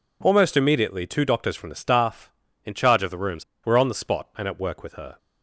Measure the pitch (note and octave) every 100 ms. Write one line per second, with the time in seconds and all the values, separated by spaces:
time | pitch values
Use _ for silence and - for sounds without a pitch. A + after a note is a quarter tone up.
0 | _ _ E3+ G3+ F#3 C#3+ C#3 D3 G#2+ F#2+
1 | F2+ - C3+ A#2 G#2+ E2+ E2 D2 - B2
2 | A2+ - - _ _ _ - G2+ C3 A2+
3 | F#2 F2 G2 E2 - _ - A#2+ C3 A2
4 | - E2+ - - G2 E2+ F#2 D#2+ E2 -
5 | C#2 - _ _